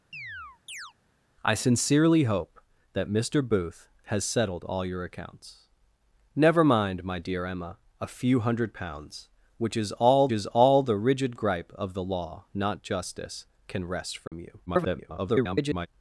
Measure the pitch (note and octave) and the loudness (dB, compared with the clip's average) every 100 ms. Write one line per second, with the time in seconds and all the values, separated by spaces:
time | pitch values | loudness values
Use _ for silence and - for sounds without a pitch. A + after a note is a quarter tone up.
0 | _ C6+ C6+ C6+ C6+ B5 - B5+ C6+ _ | _ -16 -14 -14 -16 -20 -18 -16 -16 _
1 | _ _ _ _ G#2 G#2+ B2 A#2+ - C#3+ | _ _ _ _ -2 0 2 2 4 4
2 | E3 E3 A#2+ G2 D#2+ _ _ _ _ G2 | 6 6 4 0 -4 _ _ _ _ -6
3 | F2+ G#2 A2 D3+ B2 G#2 E2+ - _ _ | 0 0 0 -2 2 0 0 -10 _ _
4 | - G#2 - B2+ G#2 F2 - F#2 F#2 F2+ | -4 -4 -2 -2 -2 -4 -6 -4 -4 -6
5 | F2+ - E2 - - - _ _ _ _ | -8 -12 -16 -18 -20 -20 _ _ _ _
6 | _ _ _ C#3 D#3 E3 D3+ A2+ G2 F2+ | _ _ _ 4 4 6 4 4 2 -4
7 | F2+ F2+ E2+ F2+ F2+ F#2 F2 - _ _ | -6 -6 -4 -4 -4 -8 -10 -14 _ _
8 | G#2 - B2 C3 A2 A2+ A2 - F2+ D2 | -12 -4 0 2 2 -2 -4 -6 -10 -10
9 | D2 - - _ _ _ A2+ A2+ G2+ - | -14 -18 -20 _ _ _ -4 -2 -4 2
10 | A#2+ C#3 C#3 A2 F#2+ A#2 C3 C#3 C3+ G2+ | 6 6 4 2 0 6 6 6 4 2
11 | A#2 C3+ C3 A#2+ G#2 F2 - - G2 F#2 | 2 0 -2 -2 -2 -2 -6 -8 -6 -4
12 | F#2 F#2 E2+ - _ G2+ G2+ F#2 - G2 | -4 -4 -4 -12 _ -2 -2 -4 -4 -4
13 | - - - - - _ - G2 F2 F2 | -4 -10 -12 -14 -18 _ -10 -8 -6 -6
14 | - - - E2 - - - F2+ B2 E2+ | -8 -12 -12 -14 -14 -16 -2 0 0 -4
15 | - F#2 G2 A#2 G#2+ F#2+ C#3+ F#2 E2+ _ | -8 -8 0 0 2 -2 -2 -4 -6 _